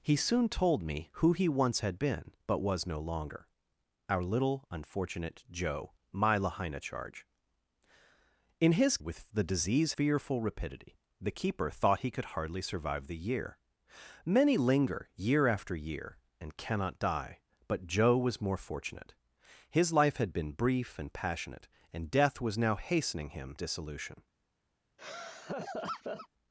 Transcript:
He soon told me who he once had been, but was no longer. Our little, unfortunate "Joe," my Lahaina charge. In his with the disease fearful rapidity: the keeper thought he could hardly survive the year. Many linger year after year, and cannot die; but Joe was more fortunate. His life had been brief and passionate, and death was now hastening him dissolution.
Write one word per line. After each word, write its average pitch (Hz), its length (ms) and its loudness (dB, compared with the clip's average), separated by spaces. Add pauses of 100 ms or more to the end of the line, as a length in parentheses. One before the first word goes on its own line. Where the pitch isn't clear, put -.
He 151 120 4
soon 233 340 2
told 170 320 2
me 147 320 -4
who 170 200 4
he 180 140 2
once 131 340 2
had 95 180 -2
been, 107 320 -2 (160)
but 98 120 2
was 92 280 0
no 78 120 -2
longer. 78 480 -6 (600)
Our 92 140 2
little, 135 480 0
unfortunate 85 800 -6
"Joe," 80 420 -4 (180)
my 104 280 2
Lahaina 85 400 -2
charge. - 480 -10 (1300)
In 165 140 6
his 254 280 4
with - 300 -8
the 104 120 2
disease 95 520 2
fearful 147 460 0
rapidity: - 560 -6 (240)
the 101 100 -2
keeper 95 400 -2
thought 98 300 4
he 127 100 -2
could - 240 -8
hardly 82 260 -4
survive 73 460 -4
the 82 100 -8
year. 95 420 -4 (680)
Many 254 320 6
linger 131 580 4
year 131 320 2
after 101 300 0
year, 76 420 -8 (220)
and 80 160 -10
cannot 101 420 -4
die; 78 400 -2 (300)
but 95 180 -2
Joe 110 300 6
was 123 240 0
more 98 160 0
fortunate. - 580 -10 (560)
His 165 220 4
life 147 240 6
had 95 160 0
been 76 260 -2
brief 127 400 0
and 73 140 -8
passionate, - 560 -6 (240)
and 82 180 -6
death 143 300 2
was 110 180 -2
now 113 160 4
hastening 90 540 -2
him 67 260 -10
dissolution. 76 680 -8 (2250)